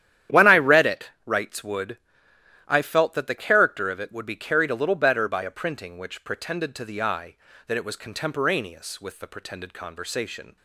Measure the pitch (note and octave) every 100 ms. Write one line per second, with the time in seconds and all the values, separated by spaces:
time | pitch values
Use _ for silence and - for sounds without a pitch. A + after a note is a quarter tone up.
0 | _ _ - D#3+ G3+ F#3 C3+ D3+ C3+ F#2+
1 | - _ - G#2+ G#2+ - G#2+ G2 G2 A#2
2 | _ _ _ _ _ _ - C#3+ - D#3+
3 | D#3+ - C3 B2 - G#3+ F3+ - F#2+ F#2
4 | G2+ A#2 A2 G#2+ - D#3 D#3+ A#2 D3+ F#3
5 | C#3+ A#2 G#2+ F#2+ F#2+ - F3 D3+ F2+ F2
6 | F#2 - - B2 - E3+ D#3 B2+ A2 G#2
7 | A2 F2 E2+ _ _ - - A#2 G2+ -
8 | A2+ G#2 D#3 C#3+ C#3 F#3 G2 E2 - -
9 | G2 - - G2+ - F#2+ F2+ - F2+ E2
10 | F2 C3 G#2+ - - _